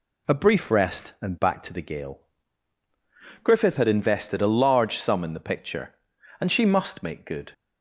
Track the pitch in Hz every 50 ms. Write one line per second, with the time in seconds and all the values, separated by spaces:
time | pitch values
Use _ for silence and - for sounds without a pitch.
0 | _ _ _ _ _ - 143 139 - 202 226 180 - - 113 104 95 90 - -
1 | - - _ _ - 98 90 - - 92 78 - - - 85 87 78 - 78 73
2 | 71 69 67 _ _ _ _ _ _ _ _ _ _ _ _ _ _ _ _ _
3 | _ _ _ _ - - - - _ - 226 220 - 190 - 139 123 110 107 107
4 | 98 113 104 98 - - - 92 101 104 110 117 131 139 131 123 117 107 - -
5 | - - 104 92 87 80 80 - - - 87 - - - - 71 65 - _ _
6 | _ _ _ _ _ - - - - 180 - - 226 202 196 190 185 - - -
7 | - - 78 - - - 80 71 71 - - _ _ _ _ _